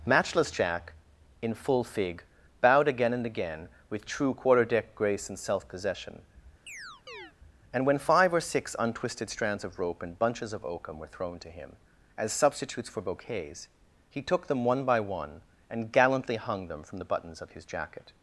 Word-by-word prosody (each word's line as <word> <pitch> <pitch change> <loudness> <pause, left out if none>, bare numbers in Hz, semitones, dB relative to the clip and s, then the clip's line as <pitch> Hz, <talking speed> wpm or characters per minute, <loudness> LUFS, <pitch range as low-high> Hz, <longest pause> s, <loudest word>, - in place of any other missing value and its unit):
Matchless - - +5
Jack, 85 0 -1 0.5
in 115 -1 -1
full 125 +3 +1
fig, 90 -7 -4 0.4
bowed 145 +1 +8
again 120 -4 +3
and 125 0 -2
again, 90 -8 -5 0.2
with 105 0 -6
true 140 -3 -1
quarter 125 -1 +6
deck 110 -1 0
grace 100 -2 -1
and - - -10
self - - -2
possession; - - -6 1.5
and 125 +2 +1
when 140 +1 +5
five 175 +5 +6
or 170 - +4
six 165 - -2
untwisted 115 -1 -3
strands 105 -2 -2
of 95 -3 -10
rope 85 0 -4
and 85 0 -12
bunches 115 -1 0
of 105 - -8
oakum 85 -2 -9
were 80 - -13
thrown 85 -2 -8
to - - -15
him, - - -15 0.4
as 110 0 -2
substitutes 145 +3 +1
for - - -7
bouquets, - - -7 0.4
he 140 - -8
took 180 +7 0
them 130 -4 0
one 125 +3 +2
by 125 -3 +4
one, 95 -8 -7 0.3
and 115 -1 -6
gallantly 130 0 +5
hung 95 -4 -5
them 75 - -10
from - - -13
the - - -11
buttons 85 -1 -4
of - - -13
his - - -16
jacket. - - -9
115 Hz, 180 wpm, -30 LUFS, 95-130 Hz, 1.5 s, bowed